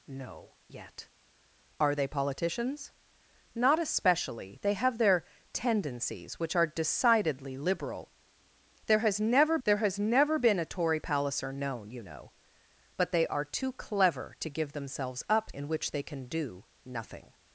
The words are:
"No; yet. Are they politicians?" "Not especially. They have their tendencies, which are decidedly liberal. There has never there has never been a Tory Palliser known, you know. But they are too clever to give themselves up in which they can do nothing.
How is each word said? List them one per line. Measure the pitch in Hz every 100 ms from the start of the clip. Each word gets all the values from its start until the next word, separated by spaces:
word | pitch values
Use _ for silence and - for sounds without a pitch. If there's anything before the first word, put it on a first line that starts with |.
| -
"No; | 135 123 82 98 _ _
yet. | 127 95 - - _ _ _ _ _ _ _
Are | 147
they | 143 139
politicians?" | 143 139 135 170 - 247 294 - _ _ _ _ _ _
"Not | 226 254 320
especially. | 330 - 185 170 - 117 95 -
They | 202
have | 196 254 226
their | 214 180 - - _
tendencies, | - 240 220 156 123 - 98 85 -
which | 165 180
are | 165
decidedly | 160 156 - 240 226 165 135 143 131
liberal. | 156 185 139 98 85 _ _ _ _ _ _ _ -
There | 214
has | 214 196
never | 214 254 302 320
there | 214 208
has | 208 190
never | 208 240 294 311
been | 233 196
a |
Tory | 160 - 165 156
Palliser | - 147 143 - 135
known, | 139 139 123 104
you | 123
know. | 95 69 57 _ _ _ _ _ _
But | - 180
they | 170 170
are | 147
too | 147 - 262
clever | - - 202 185 143 71 117
to | 160
give | 147 147
themselves | 143 139 - 127 127 -
up | 214 -
in | - 143
which | 160 -
they | 143
can | 143 139 123
do | 160 139 92 - _
nothing. | 131 123 110 80 - _ _